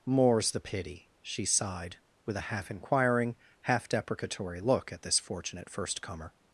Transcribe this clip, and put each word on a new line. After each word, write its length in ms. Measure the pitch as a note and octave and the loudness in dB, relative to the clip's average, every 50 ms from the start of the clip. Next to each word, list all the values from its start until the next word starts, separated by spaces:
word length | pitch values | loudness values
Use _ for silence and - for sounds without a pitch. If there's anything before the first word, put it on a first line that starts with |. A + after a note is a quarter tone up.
| _ | _
"More's 420 | B2+ C3 C3+ B2+ B2 A#2 A2 G2+ - | 2 4 6 8 8 6 6 2 0
the 100 | - E2 | -2 -4
pity," 520 | - - - G2 F2 D#2 D#2 E2 _ _ _ _ | -6 -4 -6 -6 -6 -8 -12 -14 _ _ _ _
she 240 | _ - - - G2+ | _ -10 -6 -4 0
sighed, 520 | - - - - F#2+ F#2 F2 F2 F2+ - - _ _ _ _ _ | 2 2 2 2 0 -4 -6 -8 -10 -12 -16 _ _ _ _ _
with 100 | - G2+ | -6 -4
a 140 | G2 - - | -4 -4 -4
half 220 | A#2 G2+ F#2 - | -4 -6 -4 -6
inquiring, 680 | G2+ F2+ - - C#3 C3+ B2+ B2 B2 A#2+ A#2+ A#2+ A#2 _ _ _ _ _ | -10 -10 -2 2 4 4 6 6 4 4 2 0 -4 _ _ _ _ _
half 260 | - - B2+ A#2 - | 0 2 2 2 2
deprecatory 720 | - - A2 - - A2 - - - - - G2+ F2+ F2 F2 | 0 0 0 0 -2 -6 -4 -4 -8 -6 -6 -6 -6 -6 -2
look 320 | F#2+ B2 C3 - - - | 2 4 4 4 2 -6
at 120 | - E2+ | -14 -12
this 180 | - F#2 - - | -4 0 0 0
fortunate 500 | - - G#2 F2 - - - F2+ F#2 - | 0 -2 -8 -8 -8 -10 -10 -10 -14 -10
first 320 | - - F2+ - - - | -6 -6 -6 -4 -6 -8
comer. 320 | - - F#2+ D#2+ D#2+ D#2+ _ _ _ _ | -8 -10 -10 -10 -12 -14 _ _ _ _